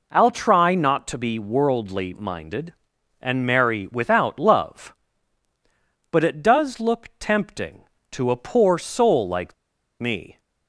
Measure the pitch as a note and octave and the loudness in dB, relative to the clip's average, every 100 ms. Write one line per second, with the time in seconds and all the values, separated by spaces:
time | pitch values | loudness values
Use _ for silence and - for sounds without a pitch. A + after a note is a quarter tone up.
0 | _ E3+ A#3 - - F#3 E3+ F#3 C#3+ C#3 | _ 2 2 2 2 4 4 2 0 -2
1 | - C3+ A#2+ A2 G2+ B2 C#3+ B2 G2+ F#2+ | -6 -6 -4 -6 -4 0 0 0 -4 -6
2 | F#2 F2+ G2+ F2 D#2 G#2 E3 _ _ _ | -6 -8 -8 -8 -8 -10 -10 _ _ _
3 | _ _ B2+ B2+ B2 B2+ A#2+ G#2+ F#2+ A#2+ | _ _ -4 -2 2 2 2 0 -6 -6
4 | A#2 A3 C3 - F#3 C#3+ D2+ - - _ | 0 0 0 0 2 2 0 -12 -20 _
5 | _ _ _ _ _ _ _ _ _ _ | _ _ _ _ _ _ _ _ _ _
6 | _ E3 D#3 D3 G3+ C#4 C#4+ A#3 A3+ A3+ | _ 0 0 0 2 2 2 -4 -4 -4
7 | - _ - G#3+ G3+ - E2 - _ _ | -8 _ -2 -2 -2 -8 -10 -10 _ _
8 | _ - B2 B2 - B3 G3 E3+ - - | _ -4 -2 -2 0 2 2 2 -4 0
9 | A#3 D3 F#2+ F2+ F2 _ _ _ _ _ | 2 2 0 -4 -6 _ _ _ _ _
10 | A#2+ G2+ - - _ _ | -6 -6 -8 -20 _ _